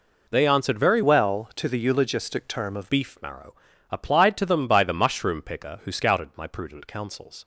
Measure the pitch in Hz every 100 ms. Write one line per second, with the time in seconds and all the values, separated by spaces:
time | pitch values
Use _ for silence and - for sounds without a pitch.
0 | _ _ _ 120 147 139 - 110 156 233
1 | 147 147 104 101 113 - 147 120 120 131
2 | 131 117 - 123 - - 104 101 92 139
3 | 131 - 71 65 - _ _ _ _ -
4 | - 147 196 208 175 170 123 104 92 85
5 | 123 - 98 80 - 80 76 - - -
6 | 113 92 73 - 80 - 80 73 - 104
7 | 101 - 95 -